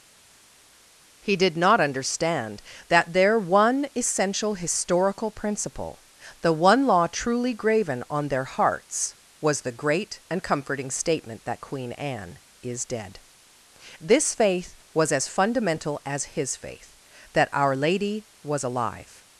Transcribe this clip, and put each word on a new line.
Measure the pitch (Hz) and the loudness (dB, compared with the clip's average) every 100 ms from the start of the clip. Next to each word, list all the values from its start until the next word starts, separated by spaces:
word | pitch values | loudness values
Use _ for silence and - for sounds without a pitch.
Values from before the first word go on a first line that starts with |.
| _ - _ _ _ _ _ _ _ _ - _ | _ -20 _ _ _ _ _ _ _ _ -20 _
He | - 196 | -2 2
did | 185 160 | 2 4
not | 180 220 | 4 6
understand | 147 131 135 - 165 160 110 104 - - - | 4 0 -4 -2 0 0 -4 -10 -16 -20 4
that | 175 165 | 4 6
their | 180 190 226 | 4 4 4
one | 175 202 220 269 285 247 | 4 4 4 2 -2 -4
essential | - - 196 196 214 | -2 0 -2 0 -4
historical | 202 175 - - 180 196 196 220 | -4 -4 -4 0 2 2 -2 -8
principle, | - 208 208 147 - 85 - - - - - | -4 -6 -4 -6 -8 -10 -12 -20 -20 -20 -2
the | 170 | 0
one | 156 180 240 269 | 4 6 6 6
law | 180 170 | 4 2
truly | - 240 240 247 | -2 -2 -2 -2
graven | 226 214 220 180 123 - | -2 0 2 0 -6 -4
on | 147 147 | -4 -2
their | 135 131 | -2 -4
hearts, | - 170 85 - - - - _ _ | 0 0 0 -8 -8 -8 -10 _ _
was | 151 143 | -2 -2
the | 127 | -6
great | 117 147 165 214 - - | -4 -2 -2 -4 -14 -8
and | 185 | -8
comforting | - 151 135 139 135 | -2 -4 -2 -6 -6
statement | - - 160 113 107 - | -4 -2 -2 -4 -12 -8
that | 110 | -10
Queen | - 139 123 | -8 -10 -10
Anne | - 143 120 87 69 _ _ | -8 -8 -8 -12 -16 _ _
is | 123 123 | -10 -10
dead. | - 117 95 95 - _ _ _ _ - - - | -8 -8 -10 -18 -20 _ _ _ _ -20 -20 -14
This | 160 269 - | 2 2 2
faith | - 214 180 175 - _ | 0 2 0 -6 -18 _
was | 156 160 | 0 0
as | 143 - | 0 -2
fundamental | - 196 240 196 160 160 147 139 | 0 0 2 0 -2 -4 -8 -6
as | 143 - - | -6 -6 -6
his | 135 - | -6 -6
faith, | 135 127 - - _ - - | -12 -16 -20 -20 _ -20 -2
that | 160 147 | 2 2
Our | 139 139 135 | 2 2 2
Lady | 151 190 202 214 - _ | 0 0 -2 -6 -10 _
was | 147 147 | -6 -4
alive. | 131 123 110 85 - - _ | -2 -2 -4 -6 -18 -20 _